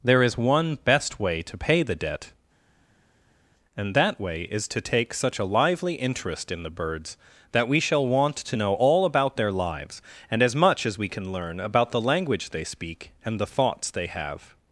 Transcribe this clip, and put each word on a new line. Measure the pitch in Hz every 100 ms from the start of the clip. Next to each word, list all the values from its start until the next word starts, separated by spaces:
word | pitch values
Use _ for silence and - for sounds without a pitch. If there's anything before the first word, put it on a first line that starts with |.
There | 120 127
is | 123 113
one | 120 147 165 147
best | - 139 - -
way | 98 82
to | - -
pay | - 165
the | 160
debt, | 82 80 76 - _ _ _ _ _ _ _ _ _ _ _ _ _ _ -
and | 101
that | 98 196 -
way | 95 82 85
is | 107 -
to | 113
take | - 120 117
such | - 131 -
a |
lively | 95 107 151 175 180
interest | 170 127 127 92 78 -
in | 85
the | 82
birds | 85 82 80 80 - - - _
that | 120 120
we | 147
shall | - 151 131
want | 131 143 143
to | -
know | 120 104
all | 98 127 170
about | 185 139 135
their | - 107
lives | 95 87 76 - - - - -
and | 113
as | 123
much | 127 185 156 117
as | 101
we | 101
can | - 95
learn | 92 85 87
about | 101 117 120
the | 123
language | 117 165 170 107 -
they | 80
speak | 80 - 82 80 - _
and | 113 110
the | 101
thoughts | - 127 - -
they | 104 85
have. | - 76 73 - _ _